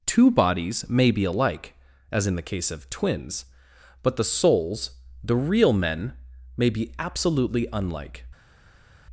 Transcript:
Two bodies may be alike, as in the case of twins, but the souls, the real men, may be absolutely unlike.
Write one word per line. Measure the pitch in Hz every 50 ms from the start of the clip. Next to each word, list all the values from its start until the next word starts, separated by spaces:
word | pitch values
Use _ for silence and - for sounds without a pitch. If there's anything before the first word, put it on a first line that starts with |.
| _
Two | - - - 247 262
bodies | 240 - 95 90 90 90 85 90 113 - -
may | - 120 123 127 123
be | 104 101 98
alike, | 90 87 107 135 113 78 - - - _ - _ _ _ _ _ -
as | - 107 101
in | 101 90
the | 85
case | 80 - 104 90 - -
of | 87 78 - -
twins, | - - - 190 135 - - - - - - - - - _ _ - - - - - -
but | - 131 -
the | - 110
souls, | - - - - 175 131 90 80 82 104 117 - - - - - - - - -
the | - 120
real | 123 135 156 202 233 226 156 110
men, | 95 87 80 80 80 95 123 - - - - - - - - -
may | - 120 120
be | 107 107 113 - - -
absolutely | 160 175 - - - 180 160 135 123 - 113 120 117 -
unlike. | - 104 98 90 80 76 73 - - - - - - _ _ _ _ _ _ - _ _ - _ - - _ -